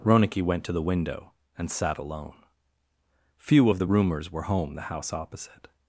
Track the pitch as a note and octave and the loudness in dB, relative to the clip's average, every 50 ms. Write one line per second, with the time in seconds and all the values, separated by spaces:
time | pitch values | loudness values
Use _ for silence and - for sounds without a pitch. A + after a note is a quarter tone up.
0 | - G#2+ A2+ A2+ G#2+ G2 - G2 F2+ F2 F2 E2+ - - F2 E2+ D#2 F2 F#2 F2+ | 4 6 6 6 4 2 0 -2 0 0 0 -2 -2 -4 -4 -2 -2 0 0 0
1 | E2 D#2 C2+ - - - _ _ _ _ _ - F2 D2+ - - - E2 D2+ - | -2 -4 -6 -10 -14 -20 _ _ _ _ _ -10 -8 -8 -4 -4 -4 -4 -4 -4
2 | C#2 D2 D#2 D#2 D2 D2 - _ _ _ _ _ _ _ _ _ _ _ _ _ | -8 -10 -10 -10 -10 -14 -18 _ _ _ _ _ _ _ _ _ _ _ _ _
3 | _ _ _ _ _ _ _ _ - - D#3 D3 B2+ A2 G2 F2+ F#2 F2+ G2 G#2 | _ _ _ _ _ _ _ _ 0 4 6 6 8 6 4 2 0 2 2 2
4 | G2+ F#2 E2 D2+ D#2+ F2 - D#2+ E2 - G2+ F#2 E2 C#2+ D2 D2+ - - E2 D2 | 2 2 0 -4 -8 -8 -8 -8 -4 -2 -2 -2 -2 -4 -8 -10 -10 -10 -10 -10
5 | - - - D#2+ D#2+ _ - - - - - _ - - _ _ _ | -8 -8 -8 -8 -8 _ -14 -16 -16 -18 -20 _ -20 -20 _ _ _